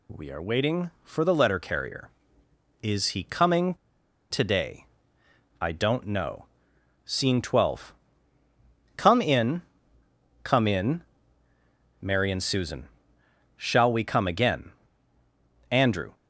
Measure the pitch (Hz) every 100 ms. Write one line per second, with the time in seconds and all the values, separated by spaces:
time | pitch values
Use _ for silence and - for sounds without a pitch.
0 | - 104 73 69 92 120 147 170 175 _
1 | - - 165 165 117 92 - 76 65 -
2 | - _ _ _ _ _ _ _ 107 104
3 | - 101 87 - 175 170 180 175 _ _
4 | _ _ _ - 104 98 69 - - _
5 | _ _ _ _ _ _ 85 82 104 127
6 | 104 101 73 - - _ _ _ _ _
7 | - - 135 123 - 123 87 67 - -
8 | _ _ _ _ _ _ - _ _ -
9 | 196 247 156 131 113 170 _ _ _ _
10 | _ _ _ _ - 127 107 98 104 170
11 | - _ _ _ _ _ _ _ _ _
12 | 98 95 98 95 - 101 80 73 - _
13 | _ _ _ _ _ _ - 127 120 117
14 | 107 120 92 85 120 71 - _ _ _
15 | _ _ _ _ _ _ _ 123 131 92
16 | 58 _